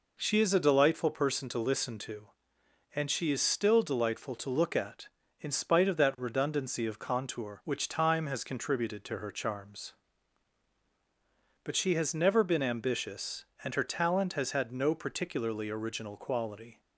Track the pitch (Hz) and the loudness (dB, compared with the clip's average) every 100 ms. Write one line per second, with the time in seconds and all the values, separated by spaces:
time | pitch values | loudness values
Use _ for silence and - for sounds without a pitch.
0 | _ _ - 214 214 190 147 135 147 156 | _ _ 0 2 4 4 6 6 6 4
1 | 160 - 139 - 127 123 117 135 - 110 | -2 2 0 0 -4 -2 0 0 -2 -6
2 | - 107 107 _ _ _ _ _ _ - | -8 -12 -14 _ _ _ _ _ _ -4
3 | 143 - 165 139 - - 202 226 - 127 | -2 0 0 0 0 2 4 4 4 2
4 | 117 110 - 123 139 131 165 131 101 - | 2 0 -6 -6 -2 2 2 2 -2 -12
5 | - _ _ _ 147 - - 170 190 160 | -20 _ _ _ -6 -6 2 4 4 4
6 | 139 131 123 127 143 147 131 - 113 107 | 2 2 -2 0 0 0 -4 -2 -2 -2
7 | - 127 135 - 104 101 - 143 - - | -2 -2 -2 -6 -8 -8 -6 -4 -4 2
8 | 160 160 156 127 - 127 - 131 113 107 | 2 2 0 -4 -4 -6 -2 0 0 -4
9 | - 101 104 - 117 101 98 101 - _ | -8 -6 -6 -4 -4 -4 -10 -16 -16 _
10 | _ _ _ _ _ _ _ _ _ _ | _ _ _ _ _ _ _ _ _ _
11 | _ _ _ _ _ _ - - 185 160 | _ _ _ _ _ _ -6 -2 0 0
12 | 151 156 180 220 180 160 131 117 123 120 | 0 2 4 4 2 2 2 0 -2 -2
13 | - 98 - - - _ 139 139 - - | -4 -8 -10 -10 -14 _ -4 -2 -2 0
14 | 170 185 190 - 127 143 120 127 143 160 | 2 2 0 -2 -2 -2 -2 0 0 0
15 | 147 - 175 139 113 110 107 107 113 - | -6 -6 -4 -2 -2 -2 -4 -4 -4 -6
16 | 110 104 - 123 113 104 117 - _ | -10 -10 -2 -2 -2 -8 -16 -20 _